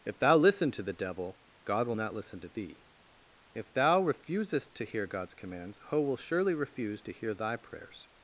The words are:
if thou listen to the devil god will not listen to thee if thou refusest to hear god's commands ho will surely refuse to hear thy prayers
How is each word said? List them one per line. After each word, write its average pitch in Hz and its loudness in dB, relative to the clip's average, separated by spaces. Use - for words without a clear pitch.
if - -6
thou 143 6
listen 165 6
to - -6
the 92 -4
devil 92 -6
god 110 2
will 117 -2
not 110 -2
listen 104 -8
to 87 -12
thee 87 -10
if 113 -10
thou 156 4
refusest 170 -2
to 117 -4
hear 104 -4
god's 92 -6
commands 90 -10
ho 151 2
will 139 0
surely 180 0
refuse 117 -4
to 104 -8
hear 110 -4
thy 110 -2
prayers - -14